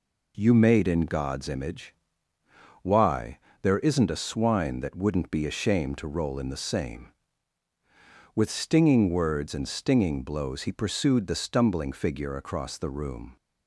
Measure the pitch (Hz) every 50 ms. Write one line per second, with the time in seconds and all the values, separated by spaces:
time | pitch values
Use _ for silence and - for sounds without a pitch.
0 | _ _ _ _ _ _ _ - 104 117 123 113 110 113 117 107 90 92 85 85
1 | 82 78 - 78 73 69 67 69 - 73 69 67 67 80 - - - - _ _
2 | _ _ _ _ _ _ _ _ _ _ _ _ - - - _ _ 90 101 110
3 | 110 90 69 64 57 58 - _ _ _ _ _ - 98 95 101 - 156 139 143
4 | 110 82 80 - - - - 113 110 113 113 98 80 69 64 64 67 69 - 85
5 | 95 107 92 92 80 - - 78 76 73 - - - 113 101 87 73 67 71 -
6 | - 76 71 82 80 71 67 67 67 65 67 - - - - 98 73 60 57 57
7 | - - _ _ _ _ _ _ _ _ _ _ _ _ _ _ _ _ _ _
8 | _ _ - - - _ _ 113 110 - - - - _ - 160 165 151 135 117
9 | 104 87 85 90 85 78 76 73 73 73 - 71 69 - - - _ - 135 123
10 | 98 85 71 67 65 71 76 76 71 67 67 - - 95 95 - 110 98 - -
11 | - 143 131 123 98 87 82 - - - - 127 120 113 87 82 73 67 64 -
12 | - 87 71 71 71 69 69 69 - - - 80 69 - - - - 76 67 71
13 | 73 69 64 58 58 60 62 _ _ _ _ _ _